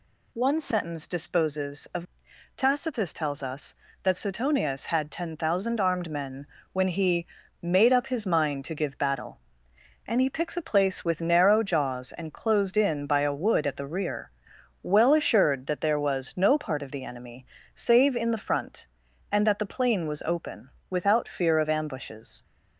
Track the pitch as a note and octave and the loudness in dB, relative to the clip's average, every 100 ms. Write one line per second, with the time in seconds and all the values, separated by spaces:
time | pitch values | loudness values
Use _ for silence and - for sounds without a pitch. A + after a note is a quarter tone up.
0 | _ _ _ A3+ B3+ D#4 - G#3+ E3+ E3 | _ _ _ 0 0 2 0 -2 -2 -6
1 | - F3 - F3 D#3 C#3+ C#3+ C#3+ - F3 | -4 -4 0 0 0 -2 -4 -4 -4 -6
2 | E3+ _ _ - - - C4 C#4+ D#4+ C4 | -8 _ _ -20 -18 -2 0 2 0 0
3 | F3+ - D3+ C#3+ C3 C3+ - - - _ | -4 -2 -4 -2 -4 -2 -2 -2 -20 _
4 | F#3+ F3+ G3+ F#3+ C4+ C#4+ D3+ C3+ - E3 | -2 0 -2 -2 0 0 0 -2 -2 -2
5 | D3+ - E3+ D#3 D#3+ F3+ G#3 A#3 F#3 F3+ | -2 -6 -6 -2 -2 0 -2 0 0 0
6 | E3 D3 C#3 C3 C#3+ - _ F#3 F#3 E3+ | -4 -6 -6 -8 -14 -20 _ -2 0 2
7 | F#3+ E3+ - - _ _ E3+ F#3 A#3 B3+ | 2 0 -4 -20 _ _ 0 4 6 4
8 | A#3+ B3 G3 E3 D3+ C#3 - D3+ D3 - | 2 -2 2 2 2 -2 -6 -4 -4 -2
9 | C#3 C3+ A#2 - _ _ _ _ - _ | -2 -2 -6 -14 _ _ _ _ -20 _
10 | - A#3+ C4 - E4+ - - G3+ G3 - | -4 0 0 -2 -4 -4 0 2 2 0
11 | E3 E3 E3 E3+ F#3+ G#3+ G#3 E3 C#3 B2+ | -2 -2 2 4 6 4 2 0 0 -2
12 | B2+ - D#3+ - A3 G#3 G3 G#3 G#3 D3+ | -6 -8 -10 -6 0 2 2 2 0 0
13 | C#3+ C#3+ D3 C#3+ G3 F#3+ C#3+ - C#3 E3+ | 0 0 2 0 0 2 0 -4 -6 -4
14 | F3 A#2+ - _ _ - _ _ F3+ G3 | -4 -6 -12 _ _ -20 _ _ 2 4
15 | B3 D4+ - G#3+ D#3+ C3+ C3+ D3+ D#3 D3 | 6 4 4 4 4 0 -4 -2 0 0
16 | C#3+ C3+ B2+ - G3 C#4+ - D3 C3+ C#3 | 0 0 -2 0 2 2 0 -4 -4 -6
17 | B2 B2 B2 A#2+ - - - - - A#3+ | -8 -10 -12 -14 -18 -20 -12 -2 4 6
18 | C#4 B3 A#3 A3 - D3 - - - _ | 4 2 -2 -2 0 -2 -2 -14 -18 _
19 | _ _ _ G#3 G#3+ G3+ G#3 - B3+ G#3 | _ _ _ 2 2 2 -2 0 0 2
20 | D#3+ D3+ - E3+ C3+ G2+ B2 _ _ F3+ | 0 -2 -2 -2 -4 -10 -14 _ _ 0
21 | G3+ A3+ - - E3+ D#3 D#3 D#3 D3+ C3 | 2 2 0 0 2 2 2 0 -2 -6
22 | - A2 A#2 - _ _ _ | -10 -10 -10 -10 _ _ _